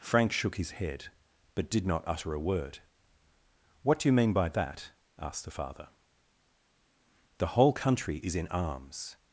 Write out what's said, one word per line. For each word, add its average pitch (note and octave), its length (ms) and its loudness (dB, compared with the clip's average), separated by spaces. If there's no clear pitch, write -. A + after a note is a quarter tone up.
Frank A#2 320 4
shook - 220 -2
his - 160 -4
head, D2 360 -8
but F2 140 -2
did G#2+ 160 0
not E2+ 200 0
utter D#2+ 280 -4
a D2+ 60 -4
word. D#2 400 -2
"What D3+ 160 4
do D3 100 4
you C3 40 8
mean A#2 200 6
by F2+ 160 4
that?" D#2 420 -4
asked - 280 -10
the - 60 -12
father. C#2+ 400 -10
"The F2+ 100 0
whole C3 260 4
country B2 460 0
is E2+ 160 -4
in E2 120 -2
arms." C#2 680 -6